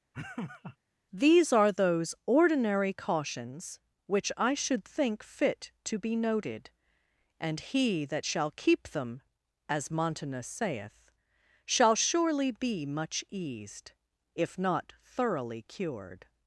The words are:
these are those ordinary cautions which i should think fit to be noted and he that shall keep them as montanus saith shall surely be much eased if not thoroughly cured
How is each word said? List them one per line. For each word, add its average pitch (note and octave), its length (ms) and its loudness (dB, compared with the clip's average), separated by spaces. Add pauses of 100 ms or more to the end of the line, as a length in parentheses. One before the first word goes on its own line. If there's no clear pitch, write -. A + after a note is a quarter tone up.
(1120)
these D4+ 400 6
are G#3 200 6
those E3+ 420 2 (120)
ordinary A3 680 4
cautions D3 840 -4 (260)
which - 320 -2
i A#3+ 160 2
should B3+ 320 -2
think A#3 400 -2
fit - 480 -2 (140)
to A3 120 -4
be A3+ 200 -2
noted G#3+ 520 -4 (720)
and D#3 220 -2
he A3+ 440 0
that C#3 200 -4
shall D3+ 320 -2
keep - 320 2
them B2 340 -6 (480)
as D3 220 -2
montanus D#3 560 -4
saith A#2+ 680 -8 (540)
shall A3 320 6
surely D4 560 2
be G#3+ 320 -4
much C#3+ 460 -4
eased C3 640 -8 (440)
if E3 200 -2
not F#3 360 -2 (100)
thoroughly B2+ 600 -4
cured G2 640 -8 (200)